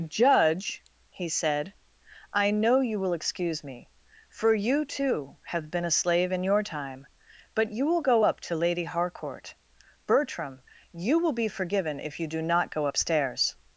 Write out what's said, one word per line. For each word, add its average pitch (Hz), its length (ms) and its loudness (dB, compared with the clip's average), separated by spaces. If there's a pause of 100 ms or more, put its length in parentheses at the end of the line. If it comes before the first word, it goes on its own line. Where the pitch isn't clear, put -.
"Judge," 196 720 2 (300)
he 175 180 -6
said, 151 440 0 (600)
"I 202 160 2
know 214 300 4
you 226 200 -2
will 185 140 0
excuse 170 500 -4
me; 127 240 -14 (440)
for 226 240 2
you, 240 280 0
too, 254 600 -4
have 160 260 -6
been 175 160 -2
a 170 60 -2
slave 175 400 2
in 185 120 -2
your 202 200 2
time: 135 420 -8 (480)
but 214 180 0
you 220 140 0
will 330 160 2
go 240 220 4
up 190 180 2
to - 160 -4
Lady 170 300 0
Harcourt; 160 680 -6 (520)
Bertram, 165 560 0 (320)
you 208 260 2
will 339 140 2
be 226 160 0
forgiven 170 500 -2
if - 180 -10
you 165 100 -4
do 160 140 -4
not 170 320 0
go 151 140 0
upstairs." 143 720 -2 (200)